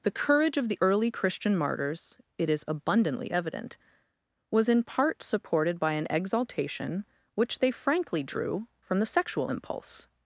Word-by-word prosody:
The -, -, +2 dB
courage 295 Hz, +1 st, +3 dB
of 270 Hz, -4 st, +1 dB
the 210 Hz, -, -2 dB
early 200 Hz, +6 st, +4 dB
Christian 195 Hz, +1 st, 0 dB
martyrs, 145 Hz, -, -3 dB, 0.2 s
it 165 Hz, -2 st, 0 dB
is 150 Hz, -1 st, +1 dB
abundantly 225 Hz, +11 st, +1 dB
evident, 175 Hz, -2 st, -3 dB, 0.7 s
was 225 Hz, +2 st, +4 dB
in 235 Hz, 0 st, +6 dB
part 270 Hz, +6 st, 0 dB
supported 170 Hz, -5 st, 0 dB
by 155 Hz, -1 st, +1 dB
an 155 Hz, +1 st, -2 dB
exaltation 200 Hz, 0 st, -2 dB, 0.3 s
which 230 Hz, +3 st, 0 dB
they 255 Hz, 0 st, +4 dB
frankly 275 Hz, -, 0 dB
drew 190 Hz, -, -4 dB
from 185 Hz, +1 st, -1 dB
the 220 Hz, -, +3 dB
sexual 350 Hz, +10 st, 0 dB
impulse. -, -, -7 dB
205 Hz, 150 wpm, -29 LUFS, 165-240 Hz, 0.7 s, in